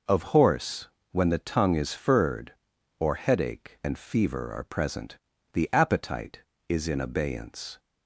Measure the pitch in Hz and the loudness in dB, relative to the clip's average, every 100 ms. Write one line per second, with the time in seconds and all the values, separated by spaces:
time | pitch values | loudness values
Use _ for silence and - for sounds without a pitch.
0 | - 95 - 151 123 65 - - - _ | 2 0 4 6 6 4 -6 -12 -16 _
1 | _ 90 87 82 - - 98 82 73 - | _ 0 2 2 0 2 4 2 0 -4
2 | - 127 78 58 57 _ _ _ _ _ | 2 2 2 -2 -12 _ _ _ _ _
3 | 80 - - 113 64 57 - _ 71 67 | -2 -2 0 0 0 -6 -18 _ -6 -6
4 | - 117 90 64 60 53 - - 73 - | -2 0 0 -2 -8 -10 -8 -4 -4 -4
5 | 53 - _ _ _ 87 80 135 156 87 | -12 -18 _ _ _ -4 0 2 2 0
6 | - 62 53 - _ _ _ 82 78 69 | -2 -8 -8 -16 _ _ _ -4 -2 -4
7 | 65 64 73 60 55 - - - _ _ | -4 -4 -4 -6 -10 -14 -16 -16 _ _